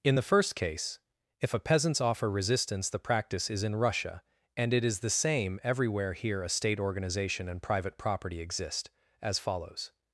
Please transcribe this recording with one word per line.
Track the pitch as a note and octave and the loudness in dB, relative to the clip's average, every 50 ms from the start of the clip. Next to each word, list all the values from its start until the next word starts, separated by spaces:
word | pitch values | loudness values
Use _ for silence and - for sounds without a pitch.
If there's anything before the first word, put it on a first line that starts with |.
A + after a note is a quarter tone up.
| - | 4
In | C#3+ C3+ | 4 4
the | C3+ | 4
first | A#2 - G3 G3+ G3 - - | 4 4 4 4 4 2 -2
case | - - E2 D#2 D#2 - - - - _ _ _ _ _ _ _ _ | -2 -2 -2 -2 -4 -8 -8 -8 -12 _ _ _ _ _ _ _ _
if | - - - | -2 0 0
a | G#2+ | -2
peasants | - - D#3+ D#3 C#3+ E3+ D3 - | 2 4 4 4 4 2 2 2
offer | B2+ A#2 A2+ - A#2 G#2+ | 2 2 2 2 0 0
resistance | G2 G2+ F#2+ G2+ B2+ B2 - - G#2 F#2+ F#2+ - | 2 2 2 2 2 2 2 -2 -2 -4 -2 -4
the | - G2 | -4 -6
practice | - - A#2+ A2 G#2+ _ - F2+ - - | 0 2 2 2 2 _ -4 -4 -2 -2
is | A2 G2 G#2 | -2 -2 0
in | G#2+ G#2 | 0 0
Russia, | G#2+ A#2+ A#2 G#2 - - - - F2 _ _ _ _ _ _ _ | 2 2 2 2 0 -4 -6 -10 -12 _ _ _ _ _ _ _
and | - A#2+ A#2 B2 | 0 2 4 4
it | B2 A#2 | 4 4
is | A#2+ G#2+ - | 2 0 0
the | - A2 | -2 0
same | - - - D#3 D#3 C3+ G2+ F#2 F#2 G2+ - | 0 2 2 2 2 2 0 -2 -2 -2 -2
everywhere | A#2+ B2+ B2+ C3 A2 G2+ G2+ G2 F#2+ F2 | -2 0 2 0 0 2 0 0 -2 -2
here | - - A2+ G2+ F#2+ | -2 -2 -2 -2 -2
a | F2+ F2 | -2 -2
state | - - - A2 G#2+ G2+ | -2 0 0 0 0 2
organization | G2 G2 F#2 G2 F#2+ F#2 F2 G2+ G2 F#2 - - F#2 | 0 -2 -2 -2 -4 -2 0 0 0 -2 -2 -4 -4
and | F2+ F2 F2+ | -6 -6 -6
private | - - G#2+ F#2+ F#2 G2 - | -2 0 0 0 0 -2 -8
property | - - G#2+ G2+ - - F#2 E2+ E2 | -4 -2 -2 -2 -2 -4 -6 -6 -6
exist, | E2 E2+ - - F2+ D2+ - - - - _ _ _ _ _ _ | -6 -6 -4 -6 -4 -4 -6 -8 -8 -10 _ _ _ _ _ _
as | - G#2+ G2 - | -4 -2 -2 -2
follows. | - A2 F#2+ F2+ D#2+ - - - - - _ _ _ _ | -2 -2 -2 -2 -6 -8 -10 -12 -12 -14 _ _ _ _